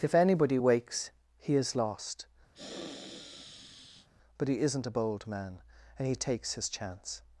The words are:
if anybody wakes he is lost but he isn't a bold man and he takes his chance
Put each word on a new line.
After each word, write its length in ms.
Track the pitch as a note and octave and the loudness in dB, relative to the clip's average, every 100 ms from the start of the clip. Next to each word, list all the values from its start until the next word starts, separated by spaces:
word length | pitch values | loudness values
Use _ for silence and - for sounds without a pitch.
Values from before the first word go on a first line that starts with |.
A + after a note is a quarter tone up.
if 140 | D3+ | 6
anybody 420 | E3+ F3+ F3+ C#3+ C3 | 6 6 6 4 6
wakes 540 | B2 A#2+ - - - _ _ _ | 6 6 2 -8 -8 _ _ _
he 180 | - C#3 | 0 2
is 200 | B2 B2+ | 2 0
lost 500 | A2 G2 - - - _ _ - - - - - - - - - - - - - - - _ _ _ - | -2 -4 -10 -12 -16 _ _ -18 -14 -12 -12 -14 -14 -16 -16 -18 -20 -20 -20 -20 -20 -20 _ _ _ -6
but 80 | C#3 | -2
he 140 | B2 | 0
isn't 260 | C#3+ C3+ A#2+ | 0 0 -2
a 60 | |
bold 360 | A#2 A2 G#2 | -2 -2 -2
man 360 | A2 G2+ F#2+ F2+ - - - - | -6 -6 -6 -12 -18 -20 -20 -6
and 80 | |
he 100 | C3 | -4
takes 400 | B2+ - A#2+ - | -2 -2 -4 -4
his 120 | - - | -6 -6
chance 540 | - G2+ F#2 - - - - | -6 -8 -10 -12 -14 -16 -20